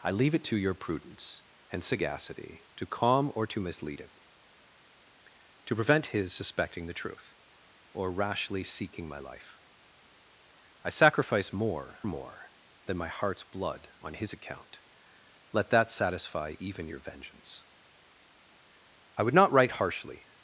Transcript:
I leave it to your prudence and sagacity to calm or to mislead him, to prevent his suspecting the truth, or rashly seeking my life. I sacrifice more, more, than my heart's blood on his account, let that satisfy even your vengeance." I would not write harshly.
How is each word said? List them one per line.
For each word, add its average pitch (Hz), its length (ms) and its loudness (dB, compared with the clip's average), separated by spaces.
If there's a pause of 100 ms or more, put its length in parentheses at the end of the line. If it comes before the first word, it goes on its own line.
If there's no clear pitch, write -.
I 87 60 2
leave 123 240 4
it 160 120 2
to 117 120 0
your 95 160 2
prudence - 680 -6 (260)
and 90 140 -6
sagacity 78 800 -6 (120)
to - 120 -8
calm 131 480 2
or 110 100 0
to 107 160 -4
mislead 80 400 -6
him, 87 80 -16 (1600)
to 113 100 0
prevent 143 320 4
his 95 260 0
suspecting 85 540 -4
the 85 60 -8
truth, - 440 -12 (560)
or 95 180 -4
rashly 98 520 -2
seeking 90 440 -6
my 71 120 -10
life. 64 400 -16 (1200)
I 87 60 -2
sacrifice 127 640 6
more, 90 520 -2
more, 67 480 -8 (320)
than 92 120 -2
my 85 120 -4
heart's - 340 -4
blood 80 460 -6 (140)
on 78 100 -10
his 104 200 -6
account, - 480 -14 (680)
let 107 200 2
that 113 200 6
satisfy 85 680 -2
even 95 280 -8
your 69 120 -10
vengeance." - 640 -10 (1500)
I 110 60 2
would 117 100 2
not 185 180 10
write 131 200 8
harshly. - 560 -4 (160)